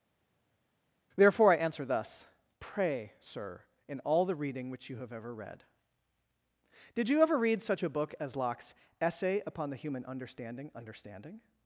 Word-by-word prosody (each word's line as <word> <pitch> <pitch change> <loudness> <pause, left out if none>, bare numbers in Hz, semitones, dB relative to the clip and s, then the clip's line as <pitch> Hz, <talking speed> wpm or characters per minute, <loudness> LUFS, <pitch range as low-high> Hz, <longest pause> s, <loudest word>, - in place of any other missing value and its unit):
Therefore 200 0 +9
I - - +4
answer 160 -3 -2
thus: 130 -5 -4 0.3
Pray, - - -3
Sir, - - -11 0.2
in 140 -2 -8
all 165 +5 +3
the 190 -2 -1
reading 135 -3 -6
which 130 +2 -12
you 130 - -9
have 125 0 -11
ever 115 +1 -10
read, 110 -3 -13 1.3
did 235 +1 0
you 305 +3 +5
ever 320 -2 +6
read 225 -4 +2
such 195 -3 -2
a 170 - +1
book 150 +1 -3
as 140 -3 -7
Locke's 120 -2 -4 0.3
Essay 185 +4 0
upon 150 -3 -6
the 135 - -6
Human 130 -1 -7
Understanding 130 +1 -11
Understanding? 115 - -16
150 Hz, 155 wpm, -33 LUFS, 125-185 Hz, 1.3 s, Therefore